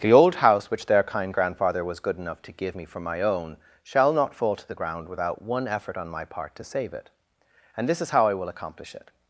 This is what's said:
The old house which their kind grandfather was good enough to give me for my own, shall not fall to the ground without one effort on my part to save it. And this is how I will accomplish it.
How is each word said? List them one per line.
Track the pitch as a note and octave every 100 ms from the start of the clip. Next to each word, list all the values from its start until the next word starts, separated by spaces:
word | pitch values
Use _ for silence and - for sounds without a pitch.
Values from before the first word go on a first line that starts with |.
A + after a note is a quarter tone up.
The | G#2+
old | A#2+ F3
house | F3 B2 G2+ -
which | A2+ -
their | G#2
kind | G2 G#2+ F#2+
grandfather | F#2+ F2+ E2 F#2 F2+
was | F2 E2+
good | G2+ F2
enough | E2+ D#2+
to | -
give | F2 F#2+ F2+
me | D#2+
for | F2+
my | E2+ E2+
own, | G#2 F#2 D#2+ D2+ _ _
shall | - C3+ C#3
not | D#3 C#3
fall | - A2 G2+
to | -
the |
ground | G#2+ E2+ E2 E2
without | F2 F2 -
one | G#2+ B2+ B2+
effort | G#2 - F#2
on | E2+
my | D#2+ D#2
part | - D2+ -
to |
save | - C#3 A2+
it. | C2 _ _ _ _ _ _ _ -
And | B2
this | E3+
is | E3
how | C#3 A2
I |
will | G2 F2
accomplish | - D#2+ - -
it. | - - _